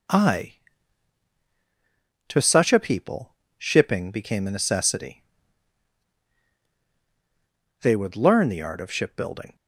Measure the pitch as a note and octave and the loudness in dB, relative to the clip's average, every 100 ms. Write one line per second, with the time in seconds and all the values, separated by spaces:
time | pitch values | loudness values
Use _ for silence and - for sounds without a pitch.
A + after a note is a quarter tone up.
0 | - F#3+ G3+ F#2 - _ _ _ _ _ | 0 2 2 0 -8 _ _ _ _ _
1 | _ _ _ _ _ _ _ _ _ _ | _ _ _ _ _ _ _ _ _ _
2 | _ _ _ D3 - E3 E3+ A3+ - G#2 | _ _ _ 0 4 4 6 2 2 -4
3 | - - - _ _ _ - D#3 - G2 | -4 -12 -14 _ _ _ 2 4 4 -2
4 | F2+ A2 - G#2 G2 G2 - G2 - - | -4 -10 -6 -6 -4 -4 -2 0 0 -4
5 | C2 - _ _ _ _ _ _ _ _ | -10 -18 _ _ _ _ _ _ _ _
6 | _ _ _ _ _ _ _ _ _ _ | _ _ _ _ _ _ _ _ _ _
7 | _ _ _ _ _ _ _ _ B2+ A2 | _ _ _ _ _ _ _ _ 0 0
8 | G2 G2+ D3+ A3+ D3+ F2 D#2 F2 F2+ - | -2 0 2 4 2 -2 -8 -10 -8 -8
9 | G2+ - F2 - - _ | -8 -6 -10 -10 -16 _